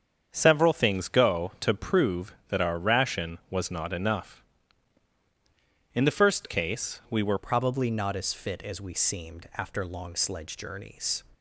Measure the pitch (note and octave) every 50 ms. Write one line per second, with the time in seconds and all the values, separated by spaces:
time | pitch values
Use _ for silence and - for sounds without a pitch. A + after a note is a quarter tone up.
0 | _ _ _ _ _ _ - - - D#3+ D#3 D3 E3 E3+ D#3+ - - G#2+ G2 F#2+
1 | - - - B2+ B2 G#2+ F2 E2+ F2 F#2 - - - - G#2+ - - - - F#3
2 | D3+ G#2 F2+ F2 F2+ - - - _ _ G#2 F#2 F2+ F2 E2+ E2+ F2 G#2 A2+ B2
3 | C3 - - - E2+ E2 E2 - _ _ G2 F#2 F2+ - F2+ E2 D#2+ F2 F#2 F2
4 | F#2 A2 A2 F#2 - - - - _ _ _ _ _ _ _ _ _ _ _ _
5 | _ _ _ _ _ _ _ _ _ _ _ _ _ _ _ _ _ _ _ A#2+
6 | C3+ C#3+ - - G3+ G3+ - - - - - F#2+ E2+ E2 G#2+ B2 - - - -
7 | - - A2+ A2 G#2 G2+ G2+ G2 - - B2 A#2+ B2 B2+ C3 C3+ C3 A#2 A2+ A2
8 | G2+ G2 F#2+ F#2+ - - - - - - F2+ - - G#2+ G2 F#2+ G2 F#2 F2 -
9 | - - - F2+ E2 D#2+ D#2+ E2+ - - - - G2 - - G#2 F#2+ F2 F2+ F2+
10 | F2+ F2 E2+ - - - F#2+ E2 D#2+ - - - - D2+ F#2 G2 - - - -
11 | - - - - - - - _